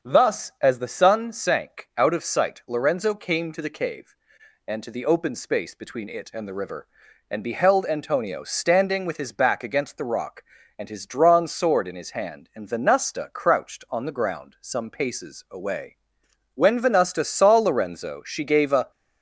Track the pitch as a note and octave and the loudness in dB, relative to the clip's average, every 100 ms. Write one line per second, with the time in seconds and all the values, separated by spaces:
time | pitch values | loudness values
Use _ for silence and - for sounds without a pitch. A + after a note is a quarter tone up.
0 | B2 F3 B3 G3+ - _ C#3 B2 B2 - | 4 4 4 0 -14 _ 2 2 -8 4
1 | F3+ A3 A#3 A3 - C#3 D#2 - - - | 6 6 -2 -6 -2 -2 -2 -18 -12 0
2 | C3+ E3 - D#3 A2+ - - A#2+ C3+ F3+ | 2 2 -2 0 -2 -4 -6 0 0 0
3 | G#3+ G#3 - D#3+ E3 D#3 D3+ - A2+ C#2 | -2 -4 -4 -4 -4 -8 -10 -4 -6 -6
4 | - _ _ _ - _ - A2 A#2 A#2 | -16 _ _ _ -20 _ -8 -8 -6 -6
5 | B2 E3 D3+ A#2+ - B2 E2 - G#2+ A#2+ | 0 0 0 -8 -2 -2 -2 -14 -12 -10
6 | G2+ G#2+ - A2+ G2+ G2 F2+ D#2 - _ | -10 -10 -10 -10 -8 -8 -8 -10 -14 _
7 | _ _ _ G#2+ A2+ - F#3 G3 F3+ D3+ | _ _ _ -6 -6 2 4 4 0 -6
8 | - C#3+ G#2+ D2 C#2+ - - F#3 G3 F#3+ | -2 -4 -2 -8 -8 -4 2 2 2 -2
9 | F3+ D3+ C3 - B2+ G#2 A2+ C#3 C#3+ - | -4 -6 -8 0 2 2 -2 -4 -4 -8
10 | B2+ G#2+ D2+ - _ - _ - G#2 G#2+ | -2 -2 -4 -12 _ -20 _ -14 -10 -10
11 | - B2+ E3 E3+ E3 - E3+ C3+ F2+ F2 | -8 4 6 6 2 -2 2 2 0 -10
12 | E2+ B2 F#2 D2 _ A2+ G#2 A#2 D3 C4+ | -10 -8 -8 -10 _ -16 -6 0 2 2
13 | - - D2+ - F3 B2 - - - A#2+ | 0 -8 -10 -2 2 2 0 -20 -8 -6
14 | C#3 C3 G#2+ D#2+ C#2+ _ - A#2+ A2+ - | -6 -4 -4 -4 -14 _ -8 -6 -8 -6
15 | C3+ - E2+ - _ F#2+ G2 E2+ C#2 _ | -6 -6 -14 -18 _ -10 -6 -6 -8 _
16 | _ _ _ _ _ - F3+ A#3+ B3 G3 | _ _ _ _ _ 2 2 4 2 2
17 | F3+ - C#3+ - G3 A3+ G#3 B2 F2+ E2+ | 2 -2 -4 4 6 6 4 0 -2 -6
18 | E2 D2 - - D3 D3+ C#3+ C3+ A#2+ _ | -10 -10 -10 -8 2 2 4 2 0 _
19 | _ _ | _ _